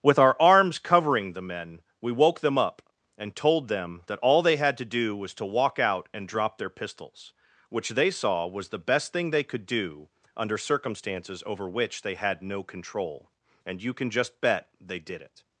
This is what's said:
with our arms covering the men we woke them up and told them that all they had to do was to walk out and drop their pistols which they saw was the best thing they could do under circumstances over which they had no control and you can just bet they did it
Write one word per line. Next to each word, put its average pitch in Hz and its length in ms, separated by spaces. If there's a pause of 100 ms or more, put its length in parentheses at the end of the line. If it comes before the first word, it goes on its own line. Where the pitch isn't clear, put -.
with 139 140
our 131 220
arms 185 400
covering 135 540
the 92 100
men 85 380 (200)
we 120 100
woke 151 280
them 139 180
up 107 240 (380)
and 107 160
told 151 320
them 87 400
that 104 100
all 139 240
they 165 140
had 143 240
to 127 60
do 113 300
was 98 200
to 110 100
walk 120 320
out 101 340
and 101 160
drop 107 300
their 95 120
pistols - 640 (360)
which 117 200
they 139 220
saw 92 340
was 92 220
the 107 100
best 123 360
thing 170 180
they 151 120
could 110 220
do 85 440 (260)
under 107 220
circumstances 101 880
over 98 240
which 107 320
they 98 140
had 95 260
no 98 220
control 87 640 (360)
and 92 180
you 123 100
can 127 160
just 117 320
bet 107 280 (120)
they 92 180
did 82 220
it - 220 (160)